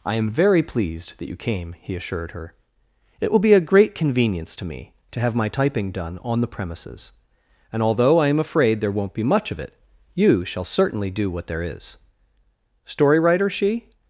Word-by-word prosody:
"I 105 - -2
am 110 -1 -1
very 175 - +4
pleased 90 - -6
that - - -9
you - - -9
came," 90 -7 -6
he 90 +3 -10
assured 85 -1 -7
her. 85 0 -13 0.6
"It - - -2
will 220 - +5
be 215 0 +6
a 200 - +10
great 195 +5 +5
convenience 120 - -1
to - - -9
me - - -12 0.2
to - - -8
have 120 -1 -1
my 110 -3 0
typing 130 -7 -1
done 90 -1 -8
on 115 +5 -3
the 120 - 0
premises, 90 -7 -9 0.6
and 110 0 -2
although 120 +8 +4
I 145 -3 +3
am 145 +2 +2
afraid 115 -8 +2
there 105 -2 -2
won't 100 -3 -4
be - - -4
much - - +1
of - - -8
it, - - -11 0.4
you 90 - +4
shall 90 -1 -6
certainly 110 - 0
do 100 0 -3
what 85 -1 -8
there 85 0 -5
is." 85 -2 -9 0.9
"Story 145 +2 +3
writer?" 170 +4 +3
she 210 +4 -2
110 Hz, 200 wpm, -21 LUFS, -, 0.9 s, a